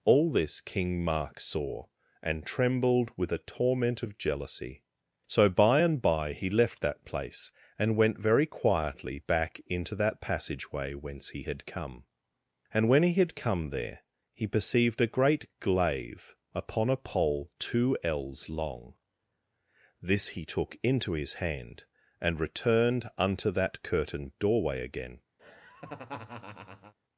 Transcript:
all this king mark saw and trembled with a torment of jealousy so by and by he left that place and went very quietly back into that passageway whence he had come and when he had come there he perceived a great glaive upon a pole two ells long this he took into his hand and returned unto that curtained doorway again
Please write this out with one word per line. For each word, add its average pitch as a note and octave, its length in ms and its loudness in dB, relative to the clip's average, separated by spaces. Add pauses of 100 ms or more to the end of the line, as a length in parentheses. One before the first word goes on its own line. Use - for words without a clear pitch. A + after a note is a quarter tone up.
all D3 280 6
this F2 300 0
king F2+ 420 -2
mark D#2 360 -2
saw C2+ 460 -4 (380)
and D#2+ 220 -2
trembled B2 680 2
with F2+ 160 -2
a E2+ 60 0
torment B2 640 0
of G#2+ 160 -8
jealousy C#2 680 -6 (440)
so G#2+ 200 6
by A2 340 6
and D#3+ 220 2
by D#2 320 2
he F#2 160 -4
left A2 320 2
that - 220 -2
place - 480 -8 (260)
and A2 200 2
went A2 200 4
very A2+ 280 4
quietly D2+ 760 0
back D#2+ 480 -2
into F2 280 -4
that G#2 260 -2
passageway C#2+ 720 -6
whence C#2+ 360 -8
he D2 140 -10
had - 220 -6
come C2+ 380 -10 (720)
and A2 140 2
when C#3 160 6
he F3 100 2
had F3 220 0
come F2 340 -2
there A#1+ 340 -6 (300)
he A2 140 -4
perceived A#2 540 2
a A#2 60 4
great C#3 400 0 (120)
glaive D#2+ 760 -2 (200)
upon A2 340 -2
a C3 80 0
pole D2 520 0 (100)
two B2 440 0
ells C#2 460 -4
long C#2+ 460 -6 (1080)
this G2 280 2
he E2+ 160 -8
took - 360 -4
into A#2+ 300 2
his D2 220 -2
hand C2 500 -6 (380)
and E2+ 180 0
returned A#2 800 0
unto F#2+ 340 2
that F#2 320 -2
curtained D2 560 -4
doorway F#2 420 0
again B1+ 380 -10 (2000)